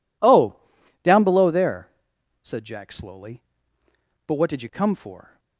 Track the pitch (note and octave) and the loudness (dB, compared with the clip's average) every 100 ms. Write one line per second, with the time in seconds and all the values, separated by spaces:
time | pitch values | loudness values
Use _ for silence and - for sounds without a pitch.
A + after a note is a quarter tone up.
0 | _ _ A3 A#3 A2 _ _ _ _ _ | _ _ 4 4 4 _ _ _ _ _
1 | F3 G3+ G3 F#3 F#3 E3 F3 F2+ - _ | 2 4 4 2 2 2 -2 -4 -14 _
2 | _ _ _ _ - A#2+ G#2+ G#2+ G2 - | _ _ _ _ -14 -14 -12 -16 -16 -18
3 | G2+ F#2+ G#2 B2+ _ _ _ _ _ _ | -16 -18 -18 -20 _ _ _ _ _ _
4 | _ _ - D3 E3 C#3 A#2 - G#3 G3 | _ _ -8 -2 -2 -4 -12 -4 -4 -4
5 | G#2 F2+ _ _ _ | -10 -20 _ _ _